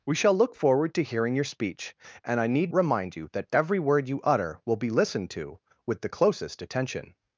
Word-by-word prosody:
We 145 - -1
shall 205 +4 +5
look 230 +6 +3
forward 150 +6 +2
to 170 - +2
hearing 120 -2 -1
your 140 - +2
speech, 120 - -6 0.3
and 120 0 -1
I 115 - +1
need 155 +9 +1
remind 115 - +1
you 80 -2 -11
that - - -6
every 190 +6 +3
word 145 -4 +2
you 140 0 -3
utter 150 -1 +1
will 115 -1 +1
be 115 +1 -4
listened 115 - 0
to - - -10 0.3
with - - -3
the - - -5
closest - - 0
attention." 130 0 -5
140 Hz, 210 wpm, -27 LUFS, 115-160 Hz, 0.3 s, shall